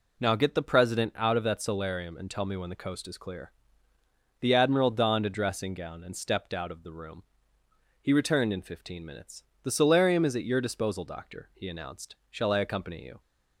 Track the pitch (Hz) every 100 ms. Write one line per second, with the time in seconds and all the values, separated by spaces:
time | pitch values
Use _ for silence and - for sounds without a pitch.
0 | _ _ 120 110 143 - 143 135 123 113
1 | 113 - 113 117 110 104 - 98 95 90
2 | 87 85 95 - 98 95 87 90 95 90
3 | - - - 90 67 _ _ _ _ _
4 | _ _ _ _ 123 123 131 135 131 110
5 | 113 110 104 98 101 92 95 90 85 82
6 | 90 92 - 104 _ 92 87 82 85 80
7 | 80 80 _ _ _ _ _ _ _ _
8 | - 143 - 147 113 95 - 87 - 90
9 | 80 65 - - _ _ 135 - 151 165
10 | 185 175 160 120 101 127 120 - 107 98
11 | 80 80 - - - _ 95 82 69 -
12 | - - _ - 110 101 98 104 90 82
13 | 64 - _ _ _ _